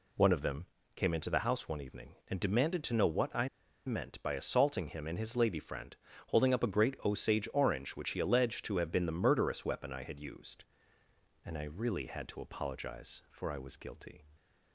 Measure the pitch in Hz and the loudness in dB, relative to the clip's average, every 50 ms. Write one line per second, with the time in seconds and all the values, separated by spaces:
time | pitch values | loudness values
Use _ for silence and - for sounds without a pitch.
0 | _ _ _ - 98 98 90 76 71 73 67 71 85 _ _ _ _ _ _ - | _ _ _ 6 8 8 8 6 2 -2 -2 -2 -8 _ _ _ _ _ _ -2
1 | 104 87 82 80 - 90 85 76 82 117 127 - - - 78 76 69 67 - 60 | 0 0 0 0 0 0 0 2 2 0 0 -2 -2 -6 -6 -6 -6 -10 -10 -12
2 | 58 67 - - _ - 101 90 - 92 101 117 139 170 180 165 - - 120 113 | -14 -14 -18 -20 _ -6 -2 0 0 2 2 2 2 2 0 -4 -2 0 2 4
3 | 101 85 78 95 123 - - 123 123 135 _ _ _ _ _ _ _ 131 117 87 | 4 4 4 2 -2 0 0 -2 -2 -2 _ _ _ _ _ _ _ -4 -4 -4
4 | 65 - - - - 80 73 67 - - - 123 139 147 - - 82 73 - 80 | -4 -6 -10 -6 -4 -2 -2 -2 -4 2 4 4 4 4 2 -2 -4 -4 -6 -6
5 | 73 78 85 95 110 110 - 120 117 113 87 78 - - - 58 57 - - _ | -4 -4 -2 -2 -4 -2 2 2 2 2 2 -4 -6 -6 -10 -10 -10 -12 -16 _
6 | _ - - - - - - 113 123 131 127 123 - 107 95 104 107 131 135 - | _ -20 -20 -20 -6 2 4 4 6 6 4 2 2 2 4 4 4 4 2 0
7 | - 101 104 - - - 107 107 104 - - 143 143 110 78 67 67 - - 80 | 0 0 0 2 2 2 2 2 0 0 2 2 4 4 2 0 -4 -8 -6 -6
8 | 73 - - 90 82 87 113 127 127 117 - - - - 104 87 85 80 92 92 | -6 -4 -2 0 2 4 4 4 4 2 -2 -6 -4 0 0 0 0 2 2 0
9 | 90 82 80 87 98 123 147 135 95 69 67 - - 73 67 - 69 69 67 67 | 2 2 0 2 2 4 4 4 2 0 -2 -2 -2 -2 -4 -2 -4 -8 -8 -8
10 | - - 76 71 73 67 55 - - - - - - _ _ _ _ _ _ _ | -8 -8 -8 -8 -8 -10 -10 -10 -12 -12 -14 -14 -16 _ _ _ _ _ _ _
11 | _ _ _ _ _ _ _ _ _ 87 82 78 76 76 78 92 117 120 98 78 | _ _ _ _ _ _ _ _ _ -6 -4 -4 -4 -4 -4 -2 -2 0 0 0
12 | 65 - - 73 65 - - - 67 - - - 73 69 67 - - 62 58 57 | -2 -4 -6 -8 -8 -8 -8 -10 -10 -10 -6 -4 -4 -4 -4 -4 -6 -8 -8 -8
13 | 58 - - - _ _ - - 92 82 73 69 65 69 - - - 71 60 - | -8 -8 -10 -10 _ _ -12 -6 -6 -4 -4 -4 -6 -8 -10 -8 -8 -12 -12 -10
14 | - - - - - - - _ _ _ _ _ _ _ | -14 -16 -16 -18 -20 -20 -20 _ _ _ _ _ _ _